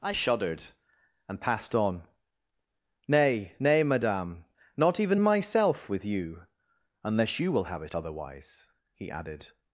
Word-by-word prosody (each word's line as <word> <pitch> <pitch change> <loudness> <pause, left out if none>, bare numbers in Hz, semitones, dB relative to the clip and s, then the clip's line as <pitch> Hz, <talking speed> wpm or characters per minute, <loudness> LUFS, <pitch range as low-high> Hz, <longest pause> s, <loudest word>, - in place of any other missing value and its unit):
I 200 - -3
shuddered, 120 - 0 0.6
and - - -10
passed - - -1
on. 100 -6 0 1.0
'Nay, 135 -8 +3
nay, 150 +3 +5
madame, 100 - -1 0.3
not 170 +5 +3
even 200 -1 +3
myself 210 - +3
with 100 0 -4
you, 90 -5 -5 0.6
unless 110 +1 +1
you 180 +4 0
will 95 - +1
have 90 -3 -8
it 80 - -7
otherwise,' 75 -4 -8 0.2
he - - -12
added. 75 -1 -9
110 Hz, 130 wpm, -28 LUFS, -, 1.0 s, nay